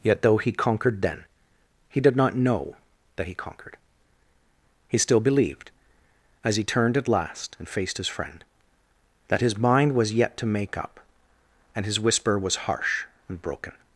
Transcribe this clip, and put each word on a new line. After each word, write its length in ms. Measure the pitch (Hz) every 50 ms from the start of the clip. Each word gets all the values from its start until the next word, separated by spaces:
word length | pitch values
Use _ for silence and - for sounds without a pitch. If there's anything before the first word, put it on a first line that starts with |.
| -
Yet, 180 | - 87 -
though 160 | - 113 107
he 140 | 107 - 117
conquered 500 | 101 - - 123 110 107 - 127 110 95
then, 240 | 95 87 76 71 - _ _ _ _ _ _ _ _ _ _ _ _ _
he 100 | - 139
did 160 | 131 143 123
not 200 | 135 131 127 -
know 400 | 127 127 127 117 87 69 - - _ _ _ _ _ _ _ _
that 100 | - 95
he 60 | 92 90
conquered. 440 | - - - - - - - - _ _ _ _ _ _ _ _ _ _ _ _ _ _ _ _ _ _ _ _ _ _
He 100 | _ -
still 220 | 113 - - 127 110
believed, 520 | 110 135 139 139 117 76 65 _ - - _ _ _ _ _ _ _ _ _ _ _ _ _ _ -
as 120 | 117 104
he 80 | 107
turned 340 | 104 - - 123 117 120 120
at 120 | 143 127
last 480 | 123 110 95 82 - - - - - - _
and 80 | 80
faced 300 | - - 104 95 90 -
his 100 | - 92
friend, 380 | - - - 78 69 71 - - _ _ _ _ _ _ _ _ _ _ _ _ _ _ _ _ -
that 120 | 110 92
his 160 | 131 120 104
mind 360 | 104 117 123 127 135 143 147 135
was 200 | 123 113 107 107
yet 240 | 117 117 - -
to 80 | - 123
make 320 | 110 104 104 101 - -
up, 220 | - - - _ - - _ _ _ _ _ _ _ _ _ _ _ _ _ _
and 100 | 113 98
his 140 | 107 104 104
whisper 380 | 107 113 110 - - 113 101
was 180 | 101 95 92 -
harsh 500 | - - - 71 - - - - - - - _ _ _
and 140 | - 95 85
broken. 320 | - 82 69 - - - - _ _ _ _